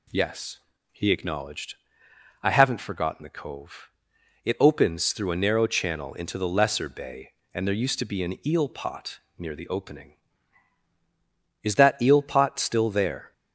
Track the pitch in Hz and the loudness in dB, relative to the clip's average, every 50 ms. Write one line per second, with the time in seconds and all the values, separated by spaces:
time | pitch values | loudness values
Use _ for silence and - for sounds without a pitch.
0 | _ _ - 95 87 78 - - - - - _ _ _ _ _ _ _ _ - | _ _ -2 -2 -2 -2 -4 -14 -14 -14 -14 _ _ _ _ _ _ _ _ -2
1 | 101 104 90 - - 92 78 73 69 71 73 - - - - _ _ _ _ _ | 2 2 2 0 0 -6 -4 -4 -6 -10 -12 -12 -12 -12 -14 _ _ _ _ _
2 | _ _ - - - - _ _ - 104 95 131 139 135 120 101 - - 92 87 | _ _ -20 -20 -20 -20 _ _ -2 2 6 6 6 6 4 -6 -6 -10 -4 -2
3 | 87 78 - - 78 76 - - - 76 71 69 71 - - - - _ _ _ | -4 -4 -4 -6 -16 -16 -14 -14 -12 -12 -12 -12 -14 -16 -20 -20 -20 _ _ _
4 | _ _ _ _ _ _ _ _ _ 113 117 - 135 151 151 - 123 90 82 82 | _ _ _ _ _ _ _ _ _ -6 0 6 6 4 6 6 2 2 2 -4
5 | - - - - 104 90 85 90 98 101 110 113 113 110 - - - 90 80 76 | -4 -4 -4 -2 -2 -2 0 0 2 2 2 2 2 2 0 -2 -2 -2 -4 -6
6 | 71 69 - - 85 82 - 95 92 87 90 101 107 104 - - 80 73 - - | -8 -10 -8 -8 -8 -6 -4 -4 -4 0 2 2 2 2 2 -4 -6 -6 -8 -10
7 | 69 64 64 65 67 - _ _ _ _ _ 95 95 98 101 107 120 135 - - | -10 -10 -10 -12 -14 -16 _ _ _ _ _ -4 -2 -2 0 0 -2 -4 -2 -4
8 | 123 107 104 92 90 87 92 - - 143 160 170 147 - - - - - 67 - | -4 -4 -2 -4 -2 -4 -4 -4 -2 -2 0 0 0 -2 -4 -8 -8 -6 -8 -8
9 | _ - - - _ _ _ - 87 80 76 76 85 - 90 101 - - 82 71 | _ -14 -16 -16 _ _ _ -10 -8 -8 -8 -8 -6 -4 -4 -6 -4 -8 -16 -16
10 | 73 76 - _ _ _ _ _ _ _ _ _ _ _ _ _ _ _ _ _ | -16 -20 -20 _ _ _ _ _ _ _ _ _ _ _ _ _ _ _ _ _
11 | _ _ _ _ _ _ _ _ _ _ _ _ - 104 101 - 139 139 - - | _ _ _ _ _ _ _ _ _ _ _ _ -4 -2 6 6 6 6 6 4
12 | 120 127 143 147 143 - - 139 139 135 - - - - - 113 113 113 98 101 | 4 6 6 6 4 2 2 2 2 2 0 -6 -6 0 0 2 0 2 2 0
13 | 98 85 69 64 - - _ _ _ _ | 0 0 -2 -6 -12 -18 _ _ _ _